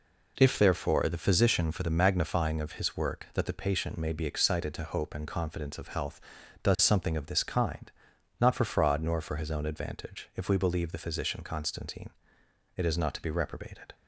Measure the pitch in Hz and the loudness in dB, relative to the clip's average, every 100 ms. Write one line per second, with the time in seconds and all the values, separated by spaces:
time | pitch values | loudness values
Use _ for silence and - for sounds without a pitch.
0 | _ _ _ - 131 - 101 87 - 78 | _ _ _ 4 4 8 6 6 2 2
1 | 80 82 - 90 117 - 80 - 82 82 | 2 0 2 4 4 4 0 0 0 4
2 | 92 92 80 87 80 78 76 - 85 - | 4 4 2 2 2 0 -4 -4 -6 -2
3 | 76 - - - - - 98 95 - 82 | -2 -4 -4 -2 -2 -2 -2 -2 -2 -2
4 | 80 78 76 - - 90 78 - 78 85 | -2 -2 -2 0 0 2 0 -6 -4 -2
5 | 76 76 76 85 80 - 73 - 73 82 | -2 -6 -6 -4 -4 -4 -8 -8 -6 -4
6 | 71 - - - - - - 92 - 101 | -4 -8 -20 -20 -20 -2 2 4 4 4
7 | 82 80 71 - - 123 107 - - _ | 2 -2 -2 -4 -2 -2 -2 -4 -14 _
8 | - _ _ _ 123 - 120 - 76 76 | -20 _ _ _ 2 2 0 2 4 2
9 | 78 82 - 76 78 76 76 78 - - | 0 -2 -2 -6 -2 -2 -4 -4 -8 -8
10 | - - - - 95 95 92 87 82 80 | -10 -14 -12 -8 0 2 2 0 -2 -4
11 | 85 80 71 - 78 78 76 - - - | -6 -4 -4 -6 -6 -4 -4 -6 -10 -10
12 | - _ _ _ _ _ _ - 85 82 | -14 _ _ _ _ _ _ -2 0 0
13 | 78 - 80 80 78 76 - - - - | -2 -2 -4 -2 -2 -6 -10 -12 -16 -20